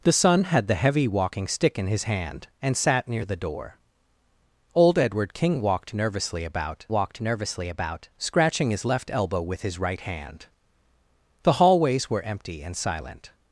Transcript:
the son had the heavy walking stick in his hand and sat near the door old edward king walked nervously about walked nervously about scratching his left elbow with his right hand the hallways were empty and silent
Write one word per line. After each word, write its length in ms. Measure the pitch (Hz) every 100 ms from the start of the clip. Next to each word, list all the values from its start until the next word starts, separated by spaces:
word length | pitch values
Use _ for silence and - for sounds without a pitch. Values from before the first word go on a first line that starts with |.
the 80 | 175
son 340 | - 185 180
had 220 | 185 147 98
the 80 |
heavy 320 | 87 135 147 127
walking 400 | 98 92 - 95
stick 300 | - 160 -
in 100 | 95
his 160 | 104
hand 440 | - 101 80 69 - _
and 160 | 135 123
sat 300 | 151 127 -
near 180 | 117
the 100 | 98
door 420 | 90 87 76 - - _ _ _ _ _ _ _ _ _
old 240 | 170 170 170
edward 360 | 123 101 101
king 280 | - 170 151
walked 320 | 104 92 -
nervously 520 | 104 107 98 - 87
about 420 | 82 87 78 78 -
walked 300 | 107 98 -
nervously 500 | 110 113 104 - 87
about 400 | 85 82 82 - _
scratching 540 | - 180 160 - 135
his 140 | 104
left 260 | 117 127 -
elbow 320 | 127 95 92
with 200 | 85 92
his 160 | 101 85
right 220 | 92 92
hand 460 | - 82 71 82 - _ _ _ _ _ _ _ _ _
the 120 | -
hallways 540 | 143 180 180 147 131 -
were 140 | 107
empty 400 | 107 104 - 80
and 140 | 80 90
silent 560 | - 80 76 - - _ _